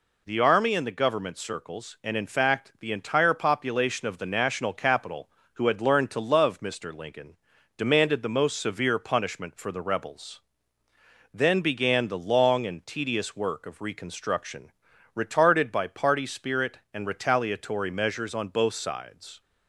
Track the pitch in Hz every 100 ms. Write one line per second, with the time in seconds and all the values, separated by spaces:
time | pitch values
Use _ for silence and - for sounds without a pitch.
0 | _ _ - 110 123 175 226 196 123 95
1 | 135 110 95 82 - 82 - 92 - -
2 | 110 110 101 139 131 131 - _ 113 104
3 | - 151 170 160 156 147 131 120 127 -
4 | 117 90 92 104 127 - 113 - 135 127
5 | - 76 - _ _ - 117 104 123 139
6 | 131 117 113 151 143 95 101 - 85 78
7 | 78 76 73 _ _ _ _ - 113 151
8 | 156 139 113 120 143 - 113 98 127 113
9 | - 123 98 - 87 - 104 90 90 95
10 | 78 71 - - _ _ _ _ _ _
11 | _ _ _ 98 151 185 160 120 127 123
12 | 117 95 90 123 127 127 113 85 - 151
13 | 135 113 98 101 101 76 - 80 107 95
14 | 87 - - 87 - 71 69 _ _ _
15 | _ 113 113 - 165 160 139 104 92 -
16 | 143 143 135 - 131 131 131 - _ 104
17 | 101 95 139 127 113 101 - 104 98 92
18 | 107 120 113 113 101 113 113 - - 64
19 | 64 _ - - _ _